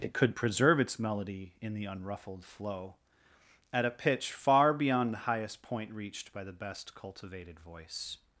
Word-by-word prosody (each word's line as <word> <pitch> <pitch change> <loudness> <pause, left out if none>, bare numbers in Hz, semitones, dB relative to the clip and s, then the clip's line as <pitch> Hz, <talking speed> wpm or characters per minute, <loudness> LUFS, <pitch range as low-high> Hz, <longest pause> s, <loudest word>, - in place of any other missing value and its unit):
It - - -6
could - - +4
preserve 130 +7 +5
its 130 - +1
melody 100 -4 -5
in 110 -1 -6
the 105 0 -5
unruffled 95 -1 -9
flow, 95 -1 -9 0.8
at 120 -1 +2
a 120 - +2
pitch 130 +2 0
far 140 +2 +7
beyond 125 -6 +2
the 110 - -8
highest 110 -1 -3
point 110 -3 -7
reached 105 -2 -10
by 100 - -9
the 95 - -11
best 90 - -10
cultivated 95 -3 -14
voice. 85 0 -9
105 Hz, 165 wpm, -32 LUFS, 95-120 Hz, 0.8 s, far